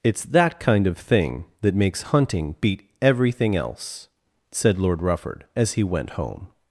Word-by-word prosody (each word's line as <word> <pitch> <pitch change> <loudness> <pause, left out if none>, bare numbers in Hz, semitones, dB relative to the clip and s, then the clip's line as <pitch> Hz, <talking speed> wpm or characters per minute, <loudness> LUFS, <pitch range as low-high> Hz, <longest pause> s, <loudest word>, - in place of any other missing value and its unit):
"It's 115 -4 +1
that 170 +1 +3
kind 105 -5 +3
of 90 - -2
thing 60 +7 0 0.2
that 100 -2 +2
makes 100 -3 +1
hunting 100 - 0
beat 100 -2 -1
everything 125 -5 +3
else," 85 - -7 0.4
said 105 -5 +2
Lord 90 -3 0
Rufford, 90 -2 -3
as 115 -4 +1
he 110 - 0
went 90 -4 -3
home. - - -8
100 Hz, 160 wpm, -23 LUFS, 90-120 Hz, 0.4 s, that